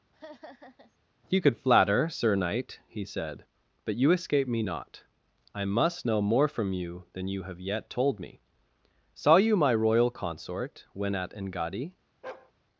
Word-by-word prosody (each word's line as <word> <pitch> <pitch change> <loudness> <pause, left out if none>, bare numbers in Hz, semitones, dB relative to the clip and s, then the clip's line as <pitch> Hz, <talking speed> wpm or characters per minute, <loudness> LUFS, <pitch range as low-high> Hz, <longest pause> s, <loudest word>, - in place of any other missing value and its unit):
"You 190 +1 +2
could 145 -9 +4
flatter, 125 +3 +5
Sir 115 -9 +1
Knight," 100 +7 -3
he 105 -2 -7
said, 80 -6 -7 0.4
"but 105 - -3
you 135 +6 +4
escape 150 -6 +2
me 115 -2 -1
not. 95 -6 -6 0.5
I 100 -1 -3
must 120 - 0
know 110 -2 +2
more 115 +9 +3
from 110 -9 -3
you 90 -1 -6
than 95 0 -6
you 95 -1 -4
have 90 -1 -11
yet 100 +4 -5
told 125 -4 0
me. 90 - -13 0.7
Saw 155 +3 +6
you 215 +3 +5
my 145 -9 +4
royal 110 +2 +4
consort 85 -9 -7
when 100 0 -3
at 90 -1 -4
Engaddi?" 95 - -6
110 Hz, 150 wpm, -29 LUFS, 95-135 Hz, 0.7 s, Saw